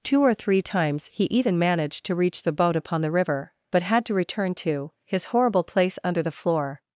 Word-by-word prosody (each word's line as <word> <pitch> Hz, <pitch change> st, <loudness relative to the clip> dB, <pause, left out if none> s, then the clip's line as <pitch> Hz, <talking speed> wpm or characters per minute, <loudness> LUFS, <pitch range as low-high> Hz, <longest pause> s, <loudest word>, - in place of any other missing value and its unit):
Two 280 Hz, 0 st, +4 dB
or 260 Hz, -3 st, +6 dB
three 200 Hz, -3 st, +1 dB
times 155 Hz, -7 st, -1 dB
he 200 Hz, -, +1 dB
even 235 Hz, -5 st, +1 dB
managed 170 Hz, -4 st, +1 dB
to 185 Hz, -, -1 dB
reach 180 Hz, 0 st, +1 dB
the 170 Hz, -, 0 dB
boat 170 Hz, +2 st, +2 dB
upon 160 Hz, +1 st, -2 dB
the 155 Hz, -1 st, -1 dB
river, 160 Hz, -6 st, -1 dB, 0.2 s
but 180 Hz, -1 st, +2 dB
had 225 Hz, +5 st, +2 dB
to 220 Hz, -, -2 dB
return 185 Hz, 0 st, -1 dB
to 150 Hz, -3 st, -2 dB
his 190 Hz, -2 st, -1 dB
horrible 240 Hz, -7 st, +2 dB
place 185 Hz, +2 st, 0 dB
under 175 Hz, -2 st, 0 dB
the 165 Hz, -, -3 dB
floor. 145 Hz, -3 st, -2 dB
180 Hz, 215 wpm, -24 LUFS, 160-195 Hz, 0.2 s, or